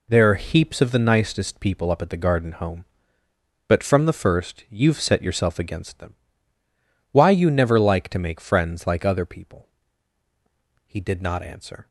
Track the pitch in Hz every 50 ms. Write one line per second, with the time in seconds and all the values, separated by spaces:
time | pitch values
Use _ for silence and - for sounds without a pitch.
0 | _ - 113 117 110 104 101 - - - - 160 156 - - - 143 120 127 123
1 | 117 113 113 110 104 - - - 98 - - _ - 101 92 - 92 87 87 -
2 | - 85 92 85 87 90 87 85 85 82 80 - 85 82 82 87 92 _ _ _
3 | _ _ _ _ _ _ _ _ _ _ _ _ _ _ - - - - 143 143
4 | 151 160 156 - - 101 87 90 87 - - - - _ 104 101 127 160 151 -
5 | - - 104 - - 92 87 - 98 87 - - 90 87 82 82 - - - _
6 | - - _ _ _ _ _ _ _ _ _ _ _ _ _ _ _ _ _ _
7 | _ _ - 139 151 185 196 180 175 165 143 135 131 117 117 113 107 101 98 92
8 | - - - 95 85 82 82 - - - 104 92 85 85 82 82 - 90 87 85
9 | - 98 95 92 87 - - - 73 _ - - _ _ _ _ _ _ _ _
10 | _ _ _ _ _ _ _ _ _ _ _ _ _ _ _ _ _ _ - 104
11 | 87 - 95 87 92 87 87 90 - - - 82 - - - - - _